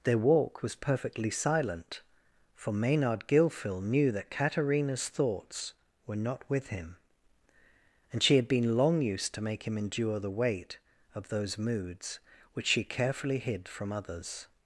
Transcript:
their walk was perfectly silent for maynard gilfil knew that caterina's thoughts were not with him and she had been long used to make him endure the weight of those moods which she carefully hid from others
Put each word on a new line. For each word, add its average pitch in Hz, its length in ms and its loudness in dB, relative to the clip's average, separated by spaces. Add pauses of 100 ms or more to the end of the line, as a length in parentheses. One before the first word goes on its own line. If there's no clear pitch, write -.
their 120 140 4
walk 131 460 4
was 117 120 -6
perfectly 117 540 -2
silent 123 720 -2 (540)
for - 180 -6
maynard 117 540 0
gilfil 139 540 2
knew 127 300 2
that 101 200 -6
caterina's 143 800 0
thoughts - 640 -4 (340)
were 107 80 -6
not 110 340 -4
with 139 180 -2
him 85 300 -10 (1120)
and 117 120 0
she 147 120 8
had 123 120 6
been 120 280 2
long 156 260 4
used 101 340 -2
to 104 60 -6
make 107 220 -4
him 110 140 -4
endure 107 420 -2
the 98 120 -4
weight 104 480 -2 (340)
of 101 160 -10
those 104 280 -4
moods 104 600 -6 (340)
which - 140 -6
she 117 160 2
carefully 135 540 -2
hid 110 300 -4
from 101 240 -8
others 95 560 -8 (180)